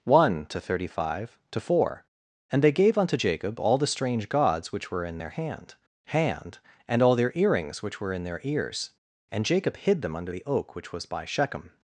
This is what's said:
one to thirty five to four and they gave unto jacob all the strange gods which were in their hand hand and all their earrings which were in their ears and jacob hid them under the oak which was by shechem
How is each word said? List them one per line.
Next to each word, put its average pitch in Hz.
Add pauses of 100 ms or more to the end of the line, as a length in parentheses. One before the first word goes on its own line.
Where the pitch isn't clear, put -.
one 120
to -
thirty 87
five 87 (140)
to -
four - (440)
and 139
they 151
gave 196
unto 180
jacob 101
all 113
the 143
strange 120
gods 95
which -
were 90
in 82
their 82
hand - (320)
hand 131 (280)
and 117
all 127
their 120
earrings 131
which 104
were 95
in 90
their 87
ears 131 (400)
and 107
jacob 180
hid 196
them 82
under 87
the 90
oak 127
which 87
was 85
by 82
shechem 95 (180)